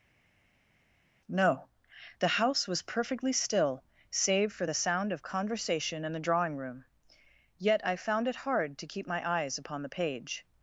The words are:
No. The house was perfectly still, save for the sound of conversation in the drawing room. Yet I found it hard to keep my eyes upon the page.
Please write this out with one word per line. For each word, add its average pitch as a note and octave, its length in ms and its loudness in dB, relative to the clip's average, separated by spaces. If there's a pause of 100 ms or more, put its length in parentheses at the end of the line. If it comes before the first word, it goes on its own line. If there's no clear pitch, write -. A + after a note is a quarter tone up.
(1300)
No. F3 400 4 (480)
The F3 120 4
house A#3 380 2
was F3 140 -2
perfectly B3+ 500 -2
still, D3+ 520 2 (260)
save G3+ 420 2
for F3+ 140 -2
the D#3 180 0
sound F#3+ 300 0
of D#3 100 -2
conversation F#3 840 -2
in D#3 80 -2
the D#3+ 140 -4
drawing E3+ 280 2
room. C3 300 -8 (720)
Yet G#3 280 2
I F#3 120 0
found A3 320 0
it B3 80 -2
hard E3+ 420 0
to D#3+ 80 -10
keep F#3+ 220 -6
my F3 200 -2
eyes D#3+ 300 0
upon C#3+ 240 -6
the C#3 80 -8
page. D3 560 -4 (160)